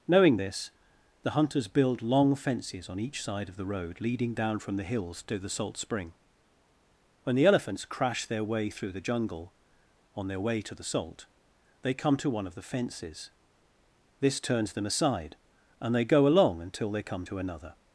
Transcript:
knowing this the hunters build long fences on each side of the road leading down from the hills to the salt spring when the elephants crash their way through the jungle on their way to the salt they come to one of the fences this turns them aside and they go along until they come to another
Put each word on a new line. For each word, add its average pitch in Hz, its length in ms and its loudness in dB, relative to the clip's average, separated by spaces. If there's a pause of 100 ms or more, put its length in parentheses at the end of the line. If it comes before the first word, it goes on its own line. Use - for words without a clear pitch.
knowing 170 300 8
this 98 360 -6 (500)
the 123 100 -2
hunters 143 360 0
build 127 320 2
long 139 340 4
fences 113 540 -6
on 92 100 -8
each 131 240 -6
side 101 280 -4
of 92 80 -14
the 95 80 -4
road 92 340 -6
leading 117 340 -2
down 110 240 0
from 101 200 -4
the 101 60 -4
hills 90 400 -4
to 104 140 -4
the 95 120 -6
salt - 260 -6
spring 90 380 -6 (1080)
when 127 120 0
the 135 80 6
elephants 175 400 4
crash - 400 -2
their 110 180 -4
way 107 280 -2
through 98 240 -8
the 95 80 -8
jungle 98 500 -4 (600)
on 98 140 -6
their 95 120 -4
way 110 220 -2
to - 120 -12
the - 100 -16
salt - 420 -6 (560)
they 127 100 0
come 139 260 2
to 147 120 -2
one 104 160 -4
of 87 80 -12
the 95 80 -12
fences - 680 -8 (920)
this 139 180 2
turns 113 340 0
them 104 140 -2
aside 104 480 0 (460)
and 117 120 -2
they 120 120 4
go 143 200 8
along 139 380 6
until 101 300 -6
they 104 100 -2
come 90 220 -6
to 95 160 -8
another 87 380 -8 (200)